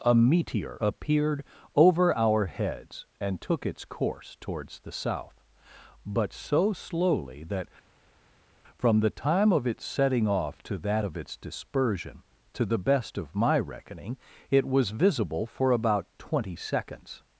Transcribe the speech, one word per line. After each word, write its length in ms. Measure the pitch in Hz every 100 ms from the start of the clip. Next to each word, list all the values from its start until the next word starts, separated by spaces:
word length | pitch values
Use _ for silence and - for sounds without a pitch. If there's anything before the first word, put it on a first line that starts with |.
A 120 | 123
meteor 640 | 120 117 175 - 110 69 62
appeared 640 | 107 - - 151 151 143 - - -
over 420 | - 180 165 180 117
our 300 | 113 107 95
heads, 600 | - 101 60 60 - - _
and 200 | 101 92
took 260 | - 170 98
its 180 | -
course 520 | - - 120 65 - -
towards 400 | - 82 73 -
the 120 | -
south; 500 | - 123 87 - _ _ _ - - - - -
but 260 | 104 104
so 400 | - - 147 202
slowly, 720 | 202 - 165 180 120 67 67
that, 240 | 82 95 - - _ _ _ _ _ _ _ _ - _
from 220 | 120 107
the 100 | 107
time 440 | - 143 180 214
of 120 | 165
its 200 | 123 110
setting 420 | - - 139 127 107
off 340 | 98 76 -
to 140 | - 95
that 260 | 101 110
of 140 | 104 80
its 200 | 76 -
dispersion, 840 | - - - 135 127 95 80 80 _ _ _
to 100 | -
the 140 | 107 110
best 380 | 95 139 - -
of 160 | 76
my 240 | 95 120 151
reckoning, 580 | 76 62 - 87 87 131 - - -
it 160 | 135 135
was 240 | 135 113
visible 560 | 107 190 127 87 80 117
for 240 | - 131
about 360 | 120 113 104 92 _
twenty 380 | - 151 101 85
seconds. 680 | - 135 - - - - _